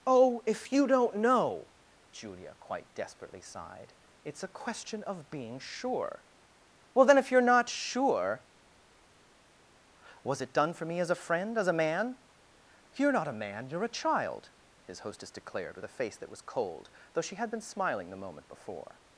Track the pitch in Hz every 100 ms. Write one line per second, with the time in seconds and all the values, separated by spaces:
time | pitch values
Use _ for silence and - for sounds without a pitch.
0 | - 254 262 240 220 220 - 277 269 262
1 | 240 202 226 254 147 87 - _ _ _
2 | _ - 110 90 78 73 - 90 - -
3 | 98 - - 95 - 98 85 95 120 -
4 | _ _ 151 143 190 - - 226 - 214
5 | 180 180 143 151 113 127 - - 247 196
6 | 85 - - _ _ _ _ _ _ -
7 | 240 277 262 254 247 247 240 - - 247
8 | 269 107 92 113 - _ _ _ _ _
9 | _ _ _ _ _ _ _ _ _ _
10 | - - 120 135 127 - 151 170 165 170
11 | 170 175 - 170 208 233 185 165 156 170
12 | 233 254 _ _ _ _ - - _ -
13 | 285 240 151 110 104 101 131 165 226 -
14 | 320 269 101 57 - _ _ _ - 90
15 | 107 - 95 101 - 104 82 90 104 -
16 | 113 - 80 101 - 135 98 76 - -
17 | - - 160 190 233 226 - - 185 113
18 | 87 95 95 73 - - - 85 - -
19 | _